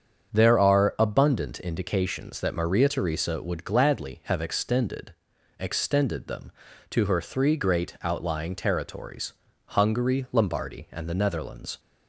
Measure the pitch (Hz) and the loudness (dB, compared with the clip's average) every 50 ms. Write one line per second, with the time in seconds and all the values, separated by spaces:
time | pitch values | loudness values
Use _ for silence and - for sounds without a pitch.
0 | _ _ _ _ _ _ 107 107 113 117 117 92 98 98 98 98 101 101 - - | _ _ _ _ _ _ 4 6 6 6 8 6 6 6 6 6 4 4 4 2
1 | 113 107 104 127 139 151 135 85 76 62 57 - - 87 82 82 90 - - 98 | 0 4 4 4 4 4 2 0 -2 -4 -6 -6 -6 -4 -4 -4 -4 -2 0 0
2 | 90 92 - - - - - - - 82 - 85 85 85 92 107 135 139 - 131 | 0 0 -4 -6 -10 -10 -8 -4 -4 -2 -2 0 0 2 4 4 2 2 2 0
3 | 104 85 78 76 - 85 82 67 52 87 87 80 - - 101 117 135 151 139 95 | 0 0 -2 -2 -2 -4 -4 -4 -4 -4 -6 -6 -4 -2 2 2 2 2 2 -2
4 | 73 67 65 - _ - 95 80 80 80 - - - - 120 131 123 95 - - | -4 -10 -10 -12 _ -4 -2 -2 -2 -6 -6 -8 -2 0 0 0 0 -2 -4 -8
5 | - - - _ _ _ _ _ _ _ _ - 92 92 - - - - - 143 | -12 -16 -20 _ _ _ _ _ _ _ _ -8 -8 -6 -4 -6 -4 0 0 0
6 | 143 104 80 67 - - 60 - - - _ _ - - - - - _ - 120 | 2 0 -2 -4 -6 -8 -10 -10 -10 -16 _ _ -20 -20 -20 -20 -18 _ 0 0
7 | 104 92 95 85 - - - 131 135 147 156 147 110 95 90 85 87 - - - | 2 2 0 0 -2 -4 -2 0 2 2 0 0 0 0 2 2 0 -4 -8 -6
8 | - 87 85 - - 85 80 78 80 85 92 - - 107 92 80 73 - - 69 | -4 -4 -4 -2 -2 -2 -2 -2 -2 -4 -6 -2 0 0 0 0 -2 -6 -10 -10
9 | 55 53 - - - - _ _ _ _ _ _ _ _ - 101 104 107 110 120 | -10 -10 -10 -10 -10 -12 _ _ _ _ _ _ _ _ 2 2 2 4 2 0
10 | 120 127 131 135 127 - - 117 107 90 76 73 67 69 - - - _ - 78 | 0 0 0 -2 -4 0 2 2 2 2 0 -4 -4 -6 -10 -12 -14 _ -8 -8
11 | 80 80 85 92 104 101 85 80 67 58 57 60 - - - - _ _ _ _ | -4 -2 0 0 0 0 0 -2 -6 -8 -10 -12 -10 -12 -12 -12 _ _ _ _
12 | _ | _